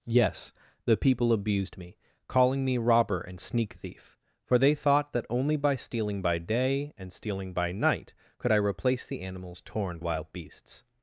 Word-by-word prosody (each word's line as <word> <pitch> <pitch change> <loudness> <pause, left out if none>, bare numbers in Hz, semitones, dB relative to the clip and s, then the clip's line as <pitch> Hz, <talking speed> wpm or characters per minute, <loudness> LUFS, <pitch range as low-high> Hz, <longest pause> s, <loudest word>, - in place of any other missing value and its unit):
Yes, 120 -1 +2 0.3
the 115 -2 +5
people 120 -3 +3
abused 100 -3 0
me, 90 -1 -13 0.3
calling 130 +1 +3
me 130 -1 +1
robber 115 -6 +3
and 90 0 -11
sneak 115 0 -2
thief, - - -14 0.3
for 125 - +4
they 135 +4 +5
thought 145 0 +2
that 120 - -1
only 135 +6 +1
by 145 -1 +2
stealing 110 -5 -3
by 85 -2 +1
day 130 - -1
and 95 -2 -11
stealing 95 -3 -5
by 90 -1 0
night 95 - 0 0.2
could 125 - 0
I - - +6
replace 105 +5 +1
the - - -7
animals 90 -1 -9
torn 95 -6 -5
wild 80 -2 -4
beasts. 85 +5 -12
110 Hz, 175 wpm, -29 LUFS, 95-125 Hz, 0.3 s, I